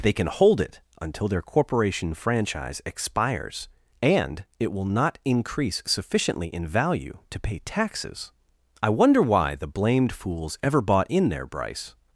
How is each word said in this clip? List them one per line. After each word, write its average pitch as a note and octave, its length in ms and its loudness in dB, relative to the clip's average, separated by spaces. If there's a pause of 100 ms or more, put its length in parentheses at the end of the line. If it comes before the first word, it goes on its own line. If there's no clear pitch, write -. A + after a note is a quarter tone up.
They A2 120 2
can F2+ 140 0
hold F#3+ 320 4
it - 220 -4 (180)
until E2 280 -6
their F#2+ 140 0
corporation G#2+ 720 0
franchise G#2 720 -4
expires, - 800 -4 (340)
and F#2 440 0 (140)
it A2 120 0
will G2 140 -4
not A#2 400 0
increase B2 600 -2
sufficiently - 640 -2
in E2+ 200 -6
value G#2 520 -2 (100)
to - 100 -10
pay G2 200 -4
taxes." - 720 -6 (500)
"I A2 80 2
wonder A#3+ 320 6
why F#2 340 4
the D2+ 120 -8
blamed A#2 440 2
fools E2 520 -6
ever C#3 180 2
bought G2 280 2
in E3+ 200 2
there, C2+ 160 -4
Bryce." A#1+ 500 -10 (200)